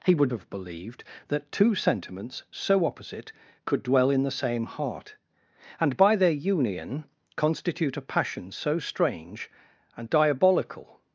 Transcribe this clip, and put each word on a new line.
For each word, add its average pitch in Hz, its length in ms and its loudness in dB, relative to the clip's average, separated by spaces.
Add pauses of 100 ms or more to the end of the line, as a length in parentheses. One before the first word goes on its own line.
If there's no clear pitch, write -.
He 180 100 6
would 139 180 2
have 113 200 -6
believed 92 540 -10 (240)
that - 240 -4
two 220 240 4
sentiments 101 760 -4
so 196 360 0
opposite - 460 -8 (340)
could 117 180 0
dwell 127 260 4
in 135 140 2
the 139 80 -2
same 120 340 -2
heart, 110 500 -8 (640)
and 143 160 2
by 202 200 6
their 180 160 4
union 143 760 -2 (300)
constitute 156 600 -2
a 139 60 -6
passion 101 500 -4
so 156 280 -2
strange, 117 720 -4 (440)
and 117 140 -10
diabolical. 151 960 2 (140)